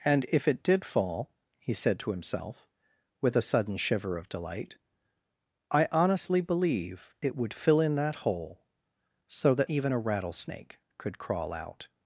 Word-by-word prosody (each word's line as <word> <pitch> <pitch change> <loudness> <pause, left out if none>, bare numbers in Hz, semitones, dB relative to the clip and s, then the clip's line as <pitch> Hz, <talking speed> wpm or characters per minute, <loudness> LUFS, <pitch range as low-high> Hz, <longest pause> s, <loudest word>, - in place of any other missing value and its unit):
"And 145 -2 +4
if 150 -1 +1
it 145 -4 +2
did 190 +1 +4
fall," 90 -3 -2 0.3
he - - -4
said - - +3
to - - -3
himself, 90 -4 -4 0.5
with - - +2
a - - +5
sudden 105 -4 +2
shiver 95 -5 0
of 85 +4 -12
delight, 85 -1 -8 0.9
"I 150 +2 +4
honestly 180 +2 +3
believe 170 - -2
it 135 -3 -2
would 120 -3 -4
fill 155 -1 +4
in 155 -2 +2
that 150 +1 -1
hole, 85 -4 -5 0.6
so 145 -3 +4
that 140 +3 +1
even 140 -4 0
a 125 - +1
rattlesnake 100 -6 -3 0.2
could - - -8
crawl - - -4
out. - - -11
135 Hz, 160 wpm, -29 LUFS, 100-155 Hz, 0.9 s, a